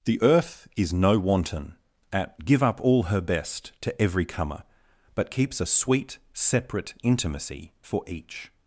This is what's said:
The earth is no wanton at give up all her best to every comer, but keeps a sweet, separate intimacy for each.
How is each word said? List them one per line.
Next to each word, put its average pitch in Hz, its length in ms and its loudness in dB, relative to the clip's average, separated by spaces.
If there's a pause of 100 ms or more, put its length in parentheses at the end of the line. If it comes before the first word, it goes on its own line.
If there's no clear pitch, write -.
The 113 160 2
earth - 560 2
is 87 160 0
no 95 260 4
wanton 87 560 -2 (380)
at 95 320 -6
give 131 180 4
up 120 160 0
all 127 240 4
her 95 160 0
best 87 640 -4
to - 200 -4
every 92 220 2
comer, 76 400 -4 (520)
but - 160 -4
keeps 131 280 -2
a 90 60 0
sweet, - 540 -2 (140)
separate - 680 -4
intimacy 85 720 -2 (100)
for - 240 -4
each. - 460 -12 (140)